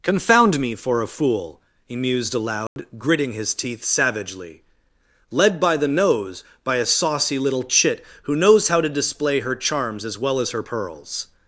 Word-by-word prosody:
"Confound 200 0 +4
me 125 -4 -3
for 115 +2 -2
a - - -5
fool!" - - -3 0.2
he 120 - -12
mused 125 -2 -2
aloud, 110 -2 -5
gritting 140 +1 0
his 110 -1 -2
teeth 120 -3 -7
savagely. 95 -8 -1 0.7
"Led 200 -5 +3
by 170 -3 +3
the 150 0 0
nose 140 - 0 0.2
by 130 -1 0
a 120 -2 -1
saucy 150 -4 +2
little 135 -1 -1
chit 125 0 +3 0.2
who 145 - -2
knows 205 +6 +6
how 170 -1 +3
to 155 - -1
display 145 -1 -1
her 130 +1 -3
charms 125 -5 -3
as 110 -3 -7
well 135 +3 -1
as 120 - -1
her - - -5
pearls!" - - -8
130 Hz, 175 wpm, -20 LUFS, 115-150 Hz, 0.7 s, knows